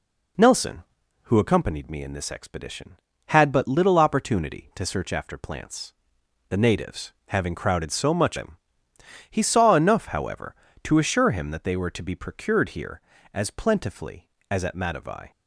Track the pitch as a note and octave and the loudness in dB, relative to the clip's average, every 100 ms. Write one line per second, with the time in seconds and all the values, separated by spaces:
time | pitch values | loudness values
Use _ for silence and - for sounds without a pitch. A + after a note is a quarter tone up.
0 | _ _ _ - A#3 B3 - - - _ | _ _ _ 6 6 6 0 -8 -18 _
1 | _ _ - A2 G2 F#3 D#3 D2+ C#2 D2+ | _ _ 2 2 4 2 2 -6 -6 -10
2 | C#2 C#2 - - - - - - - F2+ | -8 -10 -10 -12 -12 -14 -12 -14 -18 -20
3 | _ _ - D#3 D3 C3+ - C#3 F#3+ F3 | _ _ 2 4 6 2 2 2 4 4
4 | D3+ C#3 - G2+ D2 - - - F#2 G2 | 4 0 -2 -2 -2 -10 -16 -10 -6 -4
5 | F2 D#2+ - - - C#2+ - - - _ | -4 -6 -6 -14 -10 -12 -10 -14 -16 _
6 | _ _ _ _ _ F#2+ A#2 F#2+ C2 - | _ _ _ _ _ 0 2 2 -2 -12
7 | - _ _ G2 F2+ E2+ G#2 F2 D#2+ - | -16 _ _ -4 -2 -2 0 0 0 0
8 | C#3+ F3 C#3 - - D#2+ _ _ _ _ | 0 2 0 -2 -12 -18 _ _ _ _
9 | - - - - G#3+ A#3 A3+ E3 E3+ G#3+ | -20 -20 -6 -2 2 4 6 6 4 2
10 | - D2+ B1 G1+ - _ _ _ - D#3 | 0 -6 -6 -10 -14 _ _ _ 2 2
11 | D3+ B3+ B3+ F#2+ D2 D#2+ F#2+ F#2 F2+ - | 2 2 2 0 -4 -6 -4 -2 -4 -6
12 | F2 F2+ - - - A3 C#3 E2+ G1+ - | -8 -8 -10 -10 -2 0 0 -4 -10 -14
13 | _ _ _ F#2+ G#2 - A3+ G#3+ G#2 - | _ _ _ -6 -6 -4 -2 0 -4 -10
14 | C#2 E2+ _ _ _ G2 F2+ F#2 F2+ D2 | -14 -14 _ _ _ -4 -4 -6 -6 -6
15 | - G1+ - _ | -12 -14 -16 _